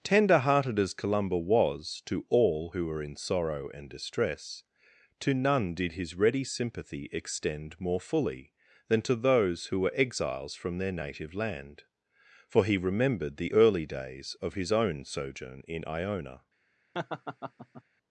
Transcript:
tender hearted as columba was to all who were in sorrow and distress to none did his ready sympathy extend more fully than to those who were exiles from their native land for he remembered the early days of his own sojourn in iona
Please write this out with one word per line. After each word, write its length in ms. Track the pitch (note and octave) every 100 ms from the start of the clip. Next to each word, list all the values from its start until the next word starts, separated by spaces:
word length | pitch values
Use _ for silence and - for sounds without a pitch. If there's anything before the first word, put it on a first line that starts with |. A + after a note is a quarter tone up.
tender 360 | - G3+ G3+ E3
hearted 400 | B2+ C#3+ B2+ G#2
as 160 | F#2+
columba 420 | - G2+ G#2 G2 F2
was 640 | E2+ A2+ D#2+ D2 F2 -
to 200 | - F#2+ -
all 420 | A#2+ G#2+ D#2 E2
who 180 | F#2 E2
were 160 | D#2
in 140 | D2 D2
sorrow 520 | - F#2 D#2+ D2 C#2+
and 200 | D2 C#2+
distress 720 | C#2+ - - G#2 C#2+ - - _ _ _ _ _ _
to 160 | C#3+
none 400 | C3 C3+ C#3 F#2
did 180 | E2+ F2
his 220 | F2+ E2
ready 300 | F2 G#2+ C3+
sympathy 640 | C3 - A#2+ - - D2 C#2+
extend 680 | E2+ - - F2 D2+ D#2 -
more 180 | F2+ F2+
fully 540 | - D#3+ G#2+ C2 C2+ _ _ _ _
than 140 | A2+
to 140 | - A#2+
those 500 | B2+ B2+ F#2+ F2 -
who 140 | F#2+
were 100 | F#2
exiles 600 | C#3+ C3 - D2+ C2 C#2+
from 240 | - F2+ F2+
their 140 | F#2+
native 420 | F2+ D2 C#2 D#2
land 480 | F#2 A2 D2 C#2 D2+ _ _ _ _ _ - _
for 180 | A#2
he 120 | G2 G2
remembered 600 | F#2 G2+ C3+ G#2 D2 C#2+
the 140 | F2
early 340 | G#2+ A2+ F#2+ D2
days 500 | C#2 C2 C2+ C2+ -
of 140 | F#2
his 180 | G2 F2
own 320 | G#2+ A2 D2
sojourn 600 | C2 - C#2 C2+ B1+ C2+
in 200 | - E2 -
iona 580 | D#2+ F#2+ G2 C#2 C2 _ _ _ _ _ F3+ - D3+ - - C3 _ A#2+ A#2+ _ _ _